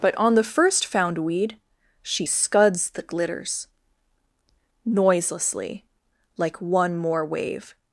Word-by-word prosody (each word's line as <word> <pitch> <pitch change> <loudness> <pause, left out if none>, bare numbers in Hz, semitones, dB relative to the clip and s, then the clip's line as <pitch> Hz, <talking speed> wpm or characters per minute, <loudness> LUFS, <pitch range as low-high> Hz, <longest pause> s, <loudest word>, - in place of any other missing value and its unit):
But 190 - +2
on 230 +2 +4
the 220 - +6
first 355 +10 +3
found 175 -4 -1
weed 180 +7 -2 0.4
She - - -3
scuds 205 -4 +3
the - - -10
glitters. 170 0 -5 1.2
Noiselessly, 190 -6 0 0.5
like 165 -2 -4
one 180 -1 0
more 165 -1 -1
wave. - - -7
180 Hz, 115 wpm, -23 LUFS, 170-210 Hz, 1.2 s, the